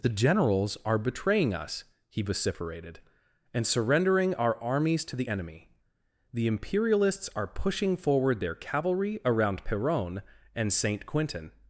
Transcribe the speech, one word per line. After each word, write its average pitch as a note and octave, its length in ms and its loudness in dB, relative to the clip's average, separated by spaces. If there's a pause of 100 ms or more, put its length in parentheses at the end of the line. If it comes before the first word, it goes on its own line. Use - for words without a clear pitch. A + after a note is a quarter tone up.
"The B2+ 80 0
Generals A2 760 2
are A2 120 2
betraying B2 560 0
us," D#2 300 -8 (260)
he - 120 -4
vociferated, E2+ 800 -6 (540)
"and A#2 140 -2
surrendering F#3 680 2
our A#2 260 2
armies D3+ 440 0
to - 100 -10
the B2 160 -4
enemy. E2+ 440 -8 (600)
The A#2 160 0
Imperialists G3+ 880 2
are - 120 -4
pushing F#3+ 500 0
forward C3 420 2
their E2+ 140 -4
cavalry F#3 720 -2
around A2 400 2
Péronne G2+ 580 -2 (320)
and A2 180 0
Saint G#2 340 -2
Quentin. D3 460 -4 (180)